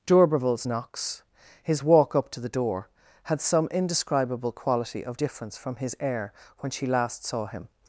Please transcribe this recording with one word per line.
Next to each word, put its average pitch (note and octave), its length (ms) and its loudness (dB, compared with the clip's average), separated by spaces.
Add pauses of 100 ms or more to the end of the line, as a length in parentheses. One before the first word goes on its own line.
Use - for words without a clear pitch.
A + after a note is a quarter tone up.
D'Urberville's D3 600 4
knocks, - 580 -6 (400)
his D3 200 -2
walk D3+ 320 6
up C#3 160 2
to A#2+ 100 -12
the A#2+ 80 -8
door, G#2+ 400 -2 (340)
had D3+ 180 -2
some D#3+ 280 2
indescribable C3+ 800 -2
quality A#2+ 540 -2
of B2 140 -8
difference A#2+ 400 -6
from B2+ 200 -8
his B2+ 220 -6
air A#2 340 -4 (260)
when C3+ 120 -6
she - 140 -6
last B2 400 -2
saw A2 220 -4
him. G2+ 220 -12 (200)